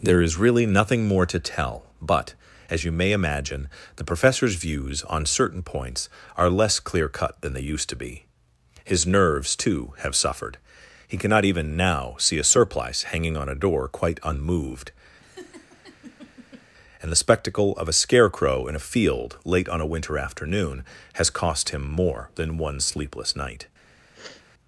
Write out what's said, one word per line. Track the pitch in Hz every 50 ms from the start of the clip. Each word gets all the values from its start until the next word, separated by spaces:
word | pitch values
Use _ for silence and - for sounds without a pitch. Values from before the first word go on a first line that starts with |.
| -
There | 95 90 87 87
is | 82 80 82
really | 107 123 117 120 120
nothing | 107 95 98 110 - 127 117 110
more | 104 98 92 92
to | - -
tell, | - - - - - 71 62 55 - - _ _ _
but, | - 78 87 69 - - - _ _ - - - - -
as | 85 80 82
you | 85
may | 80 85 90 98
imagine, | 104 104 90 76 73 71 69 69 71 69 69 69 - - - - -
the | - -
Professor's | - 87 82 - 131 127 - 135 117 98
views | 85 - 82 78 71 67 67 69 67 -
on | - 80 78 76
certain | - - - 131 - - 92
points | 87 - - 71 64 62 64 - - - - - - - -
are | - 87 87
less | 90 98 110 101 - -
clear | - - - 87 78
cut | 73 - - - - - _
than | - 73 65
they | 65
used | 65 71 78 73 - -
to | 67
be. | 60 62 60 60 - _ _ _ _ _ _ _ _ _ _ _ - _
His | - 98 85 78
nerves, | 90 92 101 95 82 73 69 65 - -
too, | - - 113 95 71 60 58 - -
have | - 71 67
suffered: | - - 67 67 - - 57 60 - _ _ - - - - - - -
he | _ -
cannot | 87 - 101 107 107 101
even | 98 90 85 78 76 78
now | 85 92 92 82 69 64 60 -
see | - - - 85 73
a | - -
surplice | - 127 113 - - - 60 60 - - - - -
hanging | 82 82 82 80
on | 76 69
a | 69 67
door | 69 95 95 82 69 65
quite | 67 - - 87 85 80 - -
unmoved, | 80 78 69 71 80 90 82 69 65 64 64 - - _ _ _ - - - - - - 370 349 - - - - _ - _ _ - - _ - 254 - _ 294 - _ - 233 _ - - _ _ _ - - - - _
and | - 78
the | 82 -
spectacle | - - 117 - - - - - 101 101 101
of | - 82 80
a | - -
scarecrow | - - 127 123 117 98 - - - 69 65 65 64
in | 64 78
a | 73 - -
field | - 123 104 80 65 60 58 60 - - _
late | 69 92 92 90 -
on | 85 82
a | 78
winter | 76 82 80 76 - 78 73
afternoon | 67 69 - - - 76 92 104 95 73 67 65 67 - - - - -
has | - - 85 -
cost | - - 90 85 78 - - -
him | - 73 69 67
more | 73 85 92 87 65 57 - - _
than | - 82 80 80 82
one | 80 73 71 69
sleepless | 67 - - 73 73 73 - 58 - - -
night. | 71 71 64 58 60 - _ _ _ _ _ _ _ _ _ _ - - - - - _ _ _ _ _